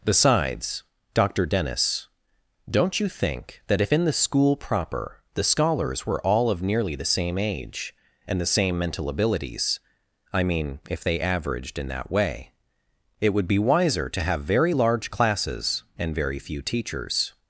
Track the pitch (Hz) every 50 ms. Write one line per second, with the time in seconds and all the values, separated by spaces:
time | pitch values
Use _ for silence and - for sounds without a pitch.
0 | - 107 101 - - 139 123 98 73 65 60 - - - - - _ _ _ _
1 | _ _ _ 117 101 101 - - 90 76 101 95 82 67 58 - - - - -
2 | - _ _ _ _ _ _ _ _ _ _ _ _ - - 101 151 190 - -
3 | 208 185 - - 98 82 67 62 - - - - _ - 104 90 101 - 147 160
4 | 175 165 - - - - - 139 139 143 143 - - - 120 95 82 - - 60
5 | 53 - - _ _ _ _ 95 98 - - - 151 165 160 117 80 64 65 -
6 | - 113 95 - - 92 101 113 123 117 101 82 90 95 104 117 110 90 73 67
7 | 73 - - - 87 87 87 95 104 107 92 67 58 53 - - - - _ _
8 | _ _ _ _ _ - 92 90 85 - - 110 98 92 90 87 85 85 80 -
9 | 76 71 69 73 104 113 104 82 73 62 57 - - - - - _ _ _ _
10 | _ _ _ _ _ _ - 95 90 90 87 82 76 71 69 71 _ - 85 -
11 | - 90 82 - - 92 92 90 76 73 64 62 64 - - - 69 65 65 65
12 | - - 85 101 104 82 60 - - _ _ _ _ _ _ _ _ _ _ _
13 | _ _ _ _ 107 107 95 104 92 87 101 101 107 120 147 175 185 160 113 87
14 | 67 - - 85 82 87 87 76 71 76 98 123 156 175 170 135 117 113 117 113
15 | - - - - 120 110 104 - - - 64 55 - - - - _ _ _ -
16 | 87 82 78 78 73 67 69 71 - - 76 71 69 - - 120 113 - - 67
17 | 57 50 - - - - - _ _